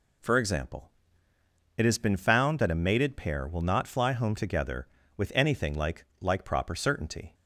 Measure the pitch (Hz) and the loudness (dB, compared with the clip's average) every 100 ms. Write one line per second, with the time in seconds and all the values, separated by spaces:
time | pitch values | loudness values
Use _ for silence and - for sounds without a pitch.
0 | _ _ - 123 104 82 67 - - _ | _ _ 0 2 2 -2 -4 -12 -14 _
1 | _ _ _ _ _ _ _ - 113 110 | _ _ _ _ _ _ _ 2 2 4
2 | 110 98 - 113 139 156 98 82 87 110 | 0 2 4 4 4 2 2 2 2 2
3 | 143 - 87 73 67 85 87 104 - 135 | 0 -2 -4 -4 -4 -2 0 0 0 0
4 | 123 123 110 107 101 78 67 64 - _ | 0 0 -2 -2 -2 -2 -2 -6 -10 _
5 | _ - 98 127 151 135 78 76 78 85 | _ -6 -2 2 2 0 -2 -2 -2 -4
6 | _ _ 92 95 - 67 67 87 139 - | _ _ -2 -2 0 -2 -2 -2 -2 -2
7 | 73 - - _ | -6 -10 -14 _